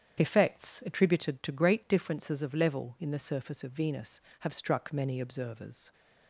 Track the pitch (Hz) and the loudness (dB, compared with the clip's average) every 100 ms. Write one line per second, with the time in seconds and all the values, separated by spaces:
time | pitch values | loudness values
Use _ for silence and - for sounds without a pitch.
0 | _ - 160 214 180 - - - - - | _ 0 4 6 4 0 -12 -10 -8 4
1 | 185 170 - 135 - 135 175 185 _ 196 | 4 4 0 -4 -6 2 4 4 _ 2
2 | - 151 - 143 143 151 160 139 123 120 | 2 -6 -4 -4 -2 2 2 2 -6 -8
3 | 147 143 - 139 - 156 131 135 156 135 | -4 -4 -2 -4 -4 -8 -8 -2 -2 -2
4 | 113 - _ _ 165 - - 143 - 143 | -6 -10 _ _ -6 -6 0 0 0 -2
5 | 135 127 127 - 120 113 107 120 - _ | -2 -2 -6 -6 -6 -8 -14 -14 -18 _
6 | _ _ | _ _